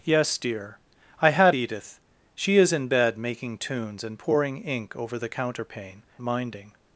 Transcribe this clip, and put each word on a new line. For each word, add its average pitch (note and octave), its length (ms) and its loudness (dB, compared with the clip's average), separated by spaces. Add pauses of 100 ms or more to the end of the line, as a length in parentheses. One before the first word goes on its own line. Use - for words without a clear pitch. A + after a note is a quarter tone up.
"Yes, D#3 340 2
dear, G#2+ 420 -8 (420)
I D#3 80 6
had E3+ 260 6
Edith. A#2 460 -4 (360)
She G3 220 2
is F#3 160 6
in C3+ 160 -2
bed A#2+ 280 4
making A#2 420 -8
tunes A2 440 -6
and A2 160 -10
pouring D3 440 0
ink B2 320 -6
over A#2+ 220 -6
the A2+ 120 -6
counterpane, A2 760 -8 (180)
minding." A#2+ 520 -6 (240)